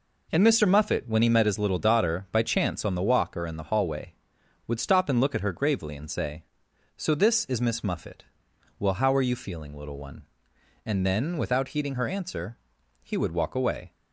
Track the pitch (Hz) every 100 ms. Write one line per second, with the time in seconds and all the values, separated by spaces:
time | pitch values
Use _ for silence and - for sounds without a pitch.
0 | _ _ _ 165 214 226 196 196 208 87
1 | 117 110 117 113 107 98 104 90 104 117
2 | 87 87 95 113 113 196 139 - 104 90
3 | 101 123 87 87 82 80 82 110 90 76
4 | 71 _ _ _ _ _ - 117 - 185
5 | 185 123 135 107 101 85 143 139 78 73
6 | 78 - 76 76 _ _ _ _ _ _
7 | - 151 214 226 - 120 120 - 104 85
8 | - - _ _ _ _ _ _ 98 92
9 | 135 135 131 123 - 85 73 73 73 71
10 | 71 80 - _ _ _ _ _ - 101
11 | 92 98 147 175 104 127 135 147 139 127
12 | 120 196 180 85 92 117 _ _ _ _
13 | - 208 101 85 80 127 123 67 87 _
14 | _